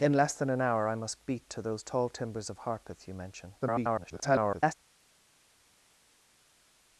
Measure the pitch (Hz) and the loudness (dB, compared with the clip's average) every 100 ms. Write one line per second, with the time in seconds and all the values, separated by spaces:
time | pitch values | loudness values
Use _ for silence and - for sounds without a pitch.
0 | 147 143 147 - 135 127 127 113 107 113 | 6 6 4 2 0 2 2 4 2 0
1 | 110 - - 123 _ - 113 107 - 131 | -6 -8 -4 -6 _ -6 -4 -4 -2 0
2 | 123 - 120 110 104 101 - 110 - 90 | 0 -2 -6 -6 -8 -8 -6 -6 -8 -14
3 | - 95 92 - 90 - 127 120 117 110 | -12 -10 -10 -14 -18 -4 -2 0 2 0
4 | 87 - 139 131 104 98 156 - _ _ | -2 -6 2 4 4 2 0 0 _ _
5 | _ _ _ _ _ _ _ _ _ _ | _ _ _ _ _ _ _ _ _ _
6 | _ _ _ _ _ _ _ _ _ | _ _ _ _ _ _ _ _ _